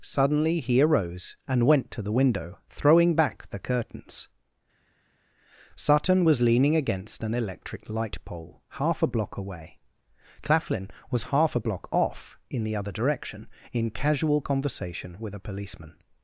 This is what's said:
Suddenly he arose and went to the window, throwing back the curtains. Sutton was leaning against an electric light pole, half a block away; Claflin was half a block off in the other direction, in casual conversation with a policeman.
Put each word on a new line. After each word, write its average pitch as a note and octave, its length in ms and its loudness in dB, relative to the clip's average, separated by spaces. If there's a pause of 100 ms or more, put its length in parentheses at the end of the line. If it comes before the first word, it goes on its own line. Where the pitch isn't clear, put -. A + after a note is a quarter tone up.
Suddenly D3+ 580 2
he B2 220 2
arose G2 560 0 (100)
and B2 200 4
went C#3+ 240 4
to - 100 -8
the G2 100 -4
window, G#2+ 560 0
throwing E3+ 480 4
back D3 320 0
the G2 120 -6
curtains. - 680 -4 (1500)
Sutton F3+ 480 4
was D#3 180 4
leaning B2 360 4
against G#2+ 480 -2
an A2 100 -2
electric A2 560 -6
light A2 340 -4
pole, - 460 -12
half D3+ 320 -2
a D3+ 60 2
block A2 280 -4
away; F#2 440 -10 (600)
Claflin A2+ 460 0 (220)
was - 240 0
half D#3 220 2
a A#2+ 40 2
block G#2 320 -4
off - 460 -2 (120)
in A#2 140 -4
the A2 120 -2
other G2+ 160 -4
direction, A#2 560 -4 (240)
in A2+ 180 0
casual D3 520 2
conversation G#2 760 -2
with G#2 160 -6
a G2 60 -10
policeman. G2 560 -6 (280)